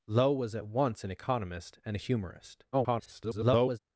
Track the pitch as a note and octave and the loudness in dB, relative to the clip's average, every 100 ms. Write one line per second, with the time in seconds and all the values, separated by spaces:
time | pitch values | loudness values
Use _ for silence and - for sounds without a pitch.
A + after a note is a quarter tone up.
0 | - G#2+ C3+ C#3 A#2+ G#2+ G#2+ A2+ C#3 A2 | 2 4 4 2 -2 -6 -4 0 0 0
1 | G2 F#2 - B2 F2+ F2 - - A2+ G#2 | -8 -6 -2 -2 -2 -8 -12 -14 -8 -6
2 | - A#2+ F#2 - - - _ C#3 A#2+ A#2 | -2 -2 -2 -12 -20 -20 _ 0 0 -2
3 | - - G#2+ G2 A2 A#2+ B2+ A#2 _ | -4 -10 -8 0 4 4 4 -2 _